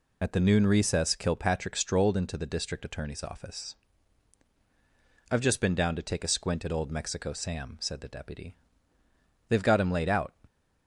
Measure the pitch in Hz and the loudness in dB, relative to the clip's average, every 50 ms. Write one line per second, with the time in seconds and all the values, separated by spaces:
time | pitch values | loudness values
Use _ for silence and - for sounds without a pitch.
0 | _ _ _ _ 92 87 - 95 90 98 104 107 104 98 101 104 101 - - 85 | _ _ _ _ -6 0 2 4 6 6 6 6 6 6 6 4 4 4 2 2
1 | 80 - - - - 87 82 - - 95 92 - - 95 - - - - 98 92 | 2 0 -2 -2 0 -2 -2 2 0 0 0 0 -4 -8 -6 -6 -2 0 2 4
2 | 98 107 95 95 90 82 - 76 82 76 - 80 - - - - - 80 - - | 4 4 2 2 -2 -2 -4 -8 -6 -4 -4 -6 -4 -6 -8 -10 -10 -10 -8 -8
3 | 76 73 71 - - - - - - - - - - - - _ _ _ _ _ | -8 -6 -8 -8 -10 -10 -10 -12 -14 -14 -12 -14 -14 -14 -18 _ _ _ _ _
4 | _ _ _ _ _ _ _ _ _ _ _ _ _ _ _ _ _ _ _ _ | _ _ _ _ _ _ _ _ _ _ _ _ _ _ _ _ _ _ _ _
5 | _ _ _ _ _ _ 127 120 127 131 120 - - 95 90 82 87 85 82 82 | _ _ _ _ _ _ -2 2 2 2 2 4 2 2 2 2 2 0 0 -4
6 | - - 90 85 - - - - - 90 85 80 - 82 82 80 78 71 80 78 | -4 -4 -6 -4 -2 -2 -4 -2 0 -2 -2 -2 -2 -2 -2 -2 -2 -2 -4 -6
7 | - - - 78 - 76 71 - - 90 82 76 69 62 73 - - - 76 71 | -6 -6 -8 -6 -6 -8 -8 -6 -6 -6 -6 -6 -8 -10 -12 -10 -8 -8 -8 -8
8 | - 67 - - - - - - - 87 - _ _ _ _ _ _ _ _ _ | -12 -12 -12 -14 -12 -12 -14 -14 -14 -16 -18 _ _ _ _ _ _ _ _ _
9 | _ _ _ _ _ _ _ _ _ _ 117 107 95 120 110 101 98 90 90 87 | _ _ _ _ _ _ _ _ _ _ 0 2 4 4 4 4 4 2 2 0
10 | 80 87 101 98 69 - _ _ - _ _ _ _ _ _ _ _ | 2 2 2 0 0 -4 _ _ -20 _ _ _ _ _ _ _ _